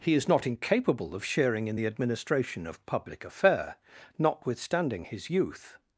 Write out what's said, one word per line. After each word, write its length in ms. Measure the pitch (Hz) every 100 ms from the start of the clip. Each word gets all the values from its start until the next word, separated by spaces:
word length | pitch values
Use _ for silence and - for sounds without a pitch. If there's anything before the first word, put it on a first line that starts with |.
He 140 | -
is 120 | 147 -
not 200 | 156 131
incapable 640 | 117 - 233 254 123 85
of 100 | 95
sharing 440 | - - 131 110 110
in 100 |
the 100 | 107
administration 800 | 110 110 123 113 - 139 123 - 82
of 180 | - -
public 380 | 123 - -
affair, 540 | 90 - 196 127 69 - _ - - -
notwithstanding 880 | 156 - 135 120 - 170 160 98
his 300 | - 104 -
youth. 480 | 185 107 - - - _